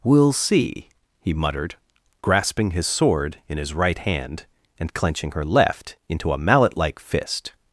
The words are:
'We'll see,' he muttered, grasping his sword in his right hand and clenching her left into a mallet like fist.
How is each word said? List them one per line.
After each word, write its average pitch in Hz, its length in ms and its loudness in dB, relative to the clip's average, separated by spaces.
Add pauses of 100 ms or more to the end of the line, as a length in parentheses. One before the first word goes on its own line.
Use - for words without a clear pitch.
'We'll 143 300 6
see,' - 560 0 (300)
he 87 140 -2
muttered, 76 420 -2 (460)
grasping 98 500 2
his 85 160 -2
sword 76 500 0 (120)
in 78 80 -4
his 73 160 -6
right 87 260 0
hand 71 460 -6 (340)
and 82 140 -6
clenching 78 400 -4
her 78 100 -4
left - 540 0 (100)
into 82 240 -4
a 69 60 -2
mallet 110 400 2
like 78 220 -4
fist. - 540 -6 (200)